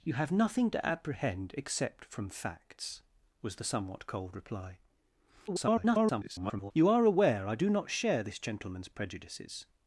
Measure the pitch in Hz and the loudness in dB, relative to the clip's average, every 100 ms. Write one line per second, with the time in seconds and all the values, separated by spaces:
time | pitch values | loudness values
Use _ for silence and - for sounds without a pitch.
0 | 165 123 151 190 220 - 233 - - 165 | -2 -2 2 4 4 4 2 2 0 -2
1 | - 131 131 92 95 - 139 - 131 - | -4 -2 -2 -2 -4 -6 -6 -2 -4 -4
2 | - - 98 - 101 82 _ - - - | -12 -8 -8 -6 -8 -8 _ -12 -10 -10
3 | _ _ _ _ 110 92 - 117 95 95 | _ _ _ _ -8 -6 -4 -2 -4 -8
4 | - 104 92 95 - 107 92 90 _ _ | -6 -6 -6 -10 -8 -8 -8 -14 _ _
5 | _ _ _ - - 185 220 226 214 220 | _ _ _ -14 -6 0 2 4 4 4
6 | 220 117 98 - 92 107 98 156 175 233 | 4 2 -4 -4 -4 -4 -2 4 6 8
7 | 226 185 190 104 98 113 190 202 165 - | 6 6 4 4 0 0 2 2 0 -2
8 | 226 139 101 - - 104 95 92 92 - | 2 2 0 -6 -6 -6 -8 -10 -10 -8
9 | 98 87 - - - - - _ | -8 -8 -12 -14 -12 -14 -16 _